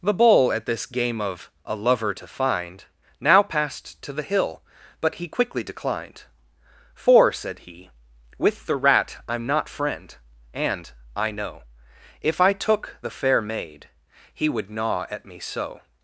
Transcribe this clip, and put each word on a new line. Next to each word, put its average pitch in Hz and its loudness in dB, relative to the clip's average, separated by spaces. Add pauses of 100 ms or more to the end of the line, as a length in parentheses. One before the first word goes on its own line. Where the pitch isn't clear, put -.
The 196 2
bull, 175 6
at 113 -4
this 117 -4
game 120 -4
of 95 -6 (120)
"a 110 -4
lover 110 0
to - -12
find," 92 -4 (360)
Now 170 6
passed - -6
to 139 -12
the 143 -6
Hill, 139 -2 (400)
but 160 0
he 170 -8
quickly 233 -2
declined; 95 -6 (720)
"For," 127 8
said - -8
he, 90 -18 (480)
"with 196 0
the 151 -2
Rat 127 2
I'm 117 -4
not 143 -2
friend, 98 -8 (380)
and, 117 -6 (240)
I 107 -2
know, 95 -8 (580)
If 160 -2
I 190 4
took 214 -2
the 117 -6
fair 131 0
Maid, 101 -8 (440)
he 156 -2
would 110 -2
gnaw 107 -2
at 104 -8
me 90 -16
so." - -8 (220)